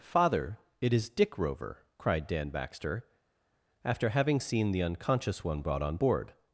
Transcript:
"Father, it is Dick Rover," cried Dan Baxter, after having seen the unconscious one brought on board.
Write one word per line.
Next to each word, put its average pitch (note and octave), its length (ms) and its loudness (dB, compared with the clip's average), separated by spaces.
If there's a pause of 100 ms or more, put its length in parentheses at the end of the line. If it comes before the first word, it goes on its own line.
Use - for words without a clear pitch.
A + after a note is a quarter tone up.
"Father, A2 560 2 (240)
it B2 120 4
is A2+ 180 2
Dick G#3 260 0
Rover," C#2 480 -4 (120)
cried D#2+ 280 0
Dan D2+ 260 -2
Baxter, D2+ 540 -6 (800)
after B2 240 0
having C#3 320 2
seen A2 320 0
the F#2 120 2
unconscious - 600 -2
one D2+ 180 -2
brought D2 220 -2
on D2+ 140 -2
board. F2+ 380 0 (200)